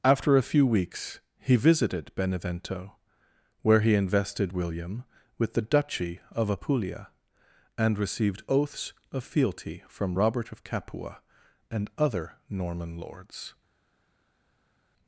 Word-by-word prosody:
After 135 +1 +6
a 135 - +7
few 140 +3 +4
weeks 105 -8 -1 0.2
he 130 - +4
visited 125 - +3
Benevento, 95 0 -4 0.7
where 110 0 +7
he 110 0 +5
invested 100 -1 +1
William 90 +5 -5 0.3
with 115 - 0
the 115 - +1
duchy 110 - 0
of 115 -2 -1
Apulia, 105 -1 -2 0.7
and 110 -2 +2
received 100 0 -1
oaths 145 +2 0 0.2
of 130 -3 -4
fealty 130 - -1
from 95 -2 -3
Robert 110 +4 +1
of - - -15
Capua - - -8 0.5
and 105 -2 -3
other 110 - 0
Norman 85 -3 -5
lords. 85 - -11
105 Hz, 115 wpm, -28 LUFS, 90-125 Hz, 0.7 s, a